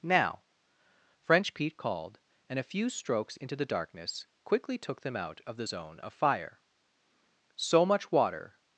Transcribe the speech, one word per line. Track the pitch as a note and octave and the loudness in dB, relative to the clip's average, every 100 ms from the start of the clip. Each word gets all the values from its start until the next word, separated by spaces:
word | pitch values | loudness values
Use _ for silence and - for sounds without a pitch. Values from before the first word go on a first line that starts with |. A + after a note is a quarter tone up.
"Now!" | E3 F3+ G#2+ - _ _ _ _ _ _ _ _ | 4 4 4 -4 _ _ _ _ _ _ _ _
French | - E3 G3+ | 4 4 4
Pete | - D3+ - | -4 -4 -2
called, | B2 F2 D#2+ A2 _ _ _ | -4 -4 -6 -14 _ _ _
and | C3 | -6
a | |
few | B2+ F#3+ A#3+ | -4 -4 -4
strokes | - - A2+ A2 - | -4 -2 0 -2 -8
into | C3 | -10
the | C#3 C#3+ | -6 -2
darkness | G2 E2 F2+ E2 - - _ | -2 -4 -8 -10 -10 -16 _
quickly | - A#3 - B3+ | 0 0 0 -8
took | - - | -8 -8
them | C#3+ | -6
out | A#2 E2+ - | -6 -6 -8
of | - A2+ | -12 -8
the | |
zone | A2 F#2 D#2+ D#2+ | -8 -8 -10 -14
of | G#2+ | -16
fire. | - D3 A2 D#2+ _ _ _ _ _ _ _ _ _ _ - | 0 2 2 -4 _ _ _ _ _ _ _ _ _ _ -10
So | - E3 | 2 4
much | F3+ G3+ - | 6 2 4
water | D3+ G#2+ E2 E2+ _ _ | 4 4 0 -12 _ _